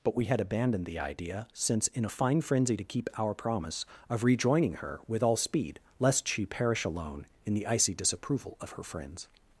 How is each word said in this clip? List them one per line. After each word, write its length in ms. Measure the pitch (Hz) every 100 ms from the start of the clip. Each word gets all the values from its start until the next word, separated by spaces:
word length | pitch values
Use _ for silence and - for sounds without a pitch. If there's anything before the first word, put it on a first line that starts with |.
But 120 | 127
we 100 | 123
had 160 | 113 123
abandoned 440 | 98 107 127 101
the 140 | 85 82
idea 480 | 71 73 85 95 110
since, 340 | - - 110 -
in 160 | -
a 40 | 107
fine 320 | - 127 156
frenzy 340 | - 135 123
to 80 | 110
keep 260 | 101 123 - -
our 160 | 107
promise 520 | 101 117 113 80 - - - -
of 140 | 117
rejoining 500 | 120 123 123 156 135
her 240 | 73 71 71 -
with 140 | 113
all 140 | 117
speed 440 | 113 - 160 80 - _ _
lest 280 | 127 139 -
she 180 | -
perish 380 | 98 - 120 113
alone 440 | 95 82 78 71 - _
in 80 | -
the 140 | 104 107
icy 260 | 113 -
disapproval 640 | 92 95 - - 139 - -
of 120 | -
her 120 | -
friends. 440 | - 85 69 87 - - _ _